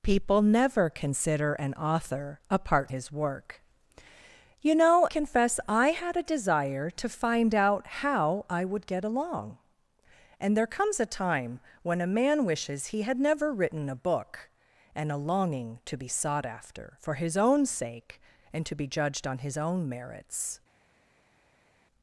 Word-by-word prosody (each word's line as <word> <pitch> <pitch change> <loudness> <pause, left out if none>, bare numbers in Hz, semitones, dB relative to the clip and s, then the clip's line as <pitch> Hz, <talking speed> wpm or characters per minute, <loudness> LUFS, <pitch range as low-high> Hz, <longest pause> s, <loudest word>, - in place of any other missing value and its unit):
"People 200 0 +3
never 220 -3 +5
consider 150 +1 0
an 140 -2 -4
author 145 -3 -3
apart 155 -8 +2
his 130 +2 -8
work, 145 -2 -5 1.0
you 310 +1 +4
know, 330 +1 +8
confess 245 -7 +2
I 225 +6 +5
had 345 +3 0
a 350 - 0
desire 160 - 0
to 240 +7 -5
find 230 -1 +2
out 200 -1 +3
how 205 - 0
I 175 0 -2
would 195 +1 -4
get 185 0 -4
along. 270 +10 -4 0.8
And 200 +2 +2
there 220 +1 +3
comes 395 - 0
a 225 - +1
time 135 -12 -2 0.2
when 175 0 -1
a 175 - -1
man 260 +8 +3
wishes 140 - -3
he 215 - -4
had 260 +4 -2
never 300 +1 +2
written 160 - -2
a 135 - -6
book, 125 - -4 0.4
and 150 0 -4
a 145 - -3
longing 145 -8 -2
to 150 - -7
be 130 -1 -11
sought 145 +3 -1
after - - -13
for 155 - -5
his 165 +4 -3
own 265 +7 +5
sake 115 - -6 0.3
and 160 +1 -5
to - - -6
be 145 -2 -6
judged 145 -1 -2
on 130 0 -5
his 140 +2 -7
own 165 0 -2
merits. 125 0 -6
175 Hz, 155 wpm, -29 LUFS, 145-235 Hz, 1.0 s, know